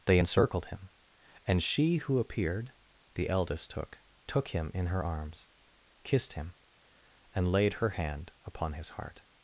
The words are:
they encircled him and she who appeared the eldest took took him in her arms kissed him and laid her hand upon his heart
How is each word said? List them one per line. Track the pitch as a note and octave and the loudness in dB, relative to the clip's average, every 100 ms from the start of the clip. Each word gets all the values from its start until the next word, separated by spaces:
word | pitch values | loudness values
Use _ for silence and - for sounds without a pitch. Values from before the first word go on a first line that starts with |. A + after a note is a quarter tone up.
they | - F#2 | 6 6
encircled | F2 - C3+ F2+ - | 6 4 4 2 -6
him | - F#2+ _ _ _ - - - | -14 -14 _ _ _ -20 -10 2
and | F2+ | 2
she | - - D#3+ E3+ | 2 2 2 2
who | - C3 | 2 0
appeared | A2 - E2 F#2+ A#2+ - _ _ _ | 0 -2 -2 -2 -8 -14 _ _ _
the | - - | -4 0
eldest | F#2 F2 D#2+ - | 2 0 -2 -6
took | - - - _ _ - | -8 -8 -12 _ _ -2
took | C#3 - | -2 -2
him | F2+ D#2+ | -4 -2
in | F#2 F2+ | -2 0
her | F#2 | 0
arms | E2+ D#2+ D#2 D#2+ - _ _ _ _ _ | -2 -4 -6 -12 -16 _ _ _ _ _
kissed | - C3 - | -2 0 0
him | - E2+ - _ _ _ _ _ _ - | -8 -10 -12 _ _ _ _ _ _ -6
and | - F2+ | 0 2
laid | F#2+ G#2 | 4 4
her | - A2 | 2 -2
hand | F#2 D#2 D2 E2+ - | -2 -4 -6 -10 -14
upon | - - D#2+ | -16 -6 -4
his | D2+ D#2+ | -4 -8
heart | - D2+ - _ _ | -10 -12 -14 _ _